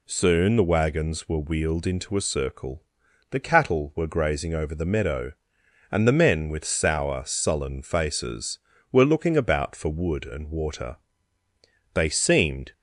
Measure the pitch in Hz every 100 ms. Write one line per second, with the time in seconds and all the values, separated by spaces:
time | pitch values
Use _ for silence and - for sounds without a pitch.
0 | - - 92 85 95 117 85 82 78 78
1 | 78 78 - 80 73 80 80 82 92 90
2 | - 98 - - 65 - 65 65 _ _
3 | _ _ _ 139 - 165 - 82 73 -
4 | 82 82 78 76 85 80 76 78 82 107
5 | 95 65 62 - _ _ _ _ _ 98
6 | 113 143 160 80 78 78 - - 90 78
7 | 71 65 - - - 78 69 67 - 85
8 | 78 - 60 57 - - _ _ _ 127
9 | 139 156 170 156 107 73 - - 80 78
10 | 90 71 - 73 76 80 78 - 62 -
11 | _ _ _ _ _ _ _ _ _ 90
12 | 78 - - 170 80 67 - _